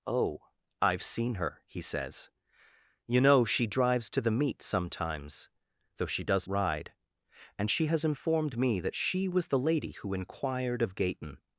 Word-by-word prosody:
'Oh, - - -1 0.4
I've - - +3
seen 115 +1 0
her,' 85 -4 -4
he - - -9
says. - - -1 0.8
'You 125 +1 +4
know, 135 -2 +8
she 115 +2 +2
drives 125 +1 +1
to - - +1
the 115 - +1
meet 130 +3 0
sometimes, 80 -6 -2 0.5
though - - -2
she - - -2
does 95 -1 +1
ride; 95 -6 -1 0.7
and 105 +1 0
she 160 - +4
has 160 0 +1
informed 155 -2 0
me 120 -6 +2
that - - -3
she 190 +1 +1
was 180 -1 0
the 135 - +3
lady 155 +4 0
who 100 -1 -6
inquired 125 +5 -3
of 95 -5 0
Gayton.' 80 -7 -3
120 Hz, 165 wpm, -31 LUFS, 95-140 Hz, 0.8 s, know